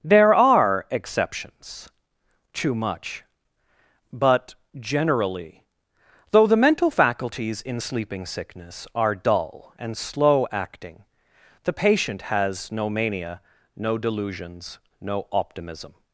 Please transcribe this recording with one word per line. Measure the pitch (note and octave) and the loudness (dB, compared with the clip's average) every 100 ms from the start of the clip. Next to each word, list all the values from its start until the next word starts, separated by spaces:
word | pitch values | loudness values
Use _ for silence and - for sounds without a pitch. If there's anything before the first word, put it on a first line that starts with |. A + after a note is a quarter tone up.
There | D#3 G#3 G#3+ | 6 6 8
are | F#3 B3+ A#3 G#2+ F#2+ - | 6 6 6 4 0 -2
exceptions; | B2 - - F2 - - _ - - - _ _ _ _ _ _ | -6 -4 -2 -2 -6 -14 _ -20 -18 -20 _ _ _ _ _ _
too | - D#3+ | -4 -2
much | A2+ A2 F2 - - _ _ _ _ _ _ _ _ _ | 0 -2 -4 -10 -14 _ _ _ _ _ _ _ _ _
but, | B2 C3 B2+ - - _ C#3+ | 0 2 2 0 -20 _ -16
generally, | A2 C#3+ D#3+ B2+ G2 F#2 E2 _ _ _ _ _ _ _ _ | -4 -2 0 0 -2 -4 -12 _ _ _ _ _ _ _ _
though | G#3+ A3 | 4 6
the | A3 | 6
mental | C4+ D#4 E4+ | 4 4 0
faculties | - C3 A#2+ B2 - A2 A2 | 2 2 0 -8 -6 -6 -6
in | - A#2+ | -8 -8
Sleeping | - B2 G#2+ F#2+ | -4 -6 -6 -8
Sickness | F#2 - E2+ F2+ F2 - - | -8 -10 -10 -14 -18 -18 -10
are | A#2 A2 | 0 0
dull | G2 A#2+ G2+ D#2+ D2 - _ | 0 2 2 0 -12 -20 _
and | A#2 A2 | -10 -8
slow | - C#3+ D3 C#3 B2 | -10 2 4 4 0
acting, | G#2 F#2 - F2+ E2+ _ _ _ _ _ _ | -4 -6 -10 -16 -16 _ _ _ _ _ _
the | - | -6
patient | E3+ G3+ G3+ - G2 | 0 2 2 -2 -8
has | - G#2 G2 F#2 - | -4 -2 0 -4 -8
no | A2 G#2+ | -6 -4
mania, | G#2+ A2+ G2 E2+ E2+ _ _ _ - | -2 -4 -4 -8 -12 _ _ _ -6
no | A2 A2+ | -4 -2
delusions, | A#2 G#2+ G2+ F#2 F2 F2 - - _ _ | -2 -4 -6 -8 -12 -14 -16 -20 _ _
no | G2 G2+ - | -8 -6 -2
optimism. | G2+ F2 - E2+ D#2+ D#2 _ _ | -2 -2 -10 -12 -14 -16 _ _